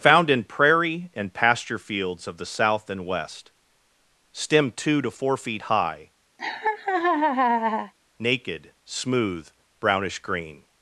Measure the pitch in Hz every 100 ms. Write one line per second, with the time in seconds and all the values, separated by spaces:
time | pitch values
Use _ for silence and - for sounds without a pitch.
0 | 147 160 160 131 101 - 147 165 165 165
1 | 175 - 98 - 117 117 - 113 - 101
2 | 92 87 - 85 104 - 110 107 - 98
3 | 87 90 76 - - _ _ _ _ _
4 | _ _ _ - - 151 135 - 156 147
5 | 123 - 135 131 - 107 - 110 85 76
6 | 80 _ _ _ - - 427 427 - 370
7 | 349 311 302 254 247 233 220 214 202 _
8 | _ _ 113 127 - 80 76 _ - -
9 | 127 127 107 87 78 _ _ _ 107 98
10 | 95 - - 90 82 73 _ _